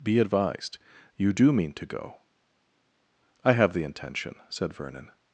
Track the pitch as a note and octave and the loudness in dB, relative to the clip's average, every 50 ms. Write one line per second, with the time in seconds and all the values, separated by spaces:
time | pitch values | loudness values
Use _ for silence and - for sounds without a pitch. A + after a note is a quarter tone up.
0 | - G#2+ G#2+ A#2 A2+ F#2+ G2+ G2 G2+ E2+ B1+ - - - - - _ _ - - | 0 2 4 4 4 4 2 2 2 0 -4 -6 -12 -14 -16 -18 _ _ -20 -20
1 | - _ _ - G2 G2+ G2 G2+ B2+ D3 C#3+ A2 E2 D2+ C#2+ - - - - - | -20 _ _ 0 0 0 4 6 4 6 6 2 0 -2 -6 -12 -12 -10 -10 -10
2 | - - - - _ _ _ _ _ _ _ _ _ _ _ _ _ _ _ _ | -10 -12 -16 -20 _ _ _ _ _ _ _ _ _ _ _ _ _ _ _ _
3 | _ _ _ _ _ _ _ _ - B2+ B2 A#2+ A2 F2+ F2+ F2 D#2 D2 D2 - | _ _ _ _ _ _ _ _ 2 2 4 6 4 2 2 -2 -4 -4 -8 -12
4 | - C2+ - - - - C2 - - _ - - F#2 D#2+ - - C#2 C2+ C2+ C2 | -14 -10 -10 -10 -10 -10 -14 -16 -20 _ -6 -6 -6 -6 -4 -10 -12 -12 -12 -16
5 | - - _ _ _ _ | -18 -20 _ _ _ _